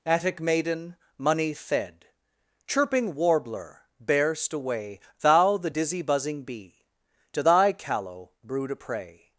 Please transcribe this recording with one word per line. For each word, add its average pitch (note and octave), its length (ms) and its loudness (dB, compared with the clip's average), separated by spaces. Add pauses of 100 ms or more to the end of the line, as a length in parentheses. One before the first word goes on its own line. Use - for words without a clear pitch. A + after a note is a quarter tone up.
"Attic E3+ 340 0
maiden, E3 560 -2 (220)
money D#3 360 0
fed, G2+ 540 -4 (600)
Chirping B3+ 460 0
warbler, B2+ 680 0 (180)
bear'st C#3+ 540 0
away, A#2 460 -6 (200)
Thou F3 380 6
the F3 120 -4
dizzy D#3+ 360 -2
buzzing C#3+ 420 -2
bee, G#2+ 420 -14 (460)
To C#3+ 100 -4
thy F3+ 320 4
callow F#2+ 600 -8 (100)
brood C3+ 280 -6
a C3+ 60 -6
prey? F#2 640 -12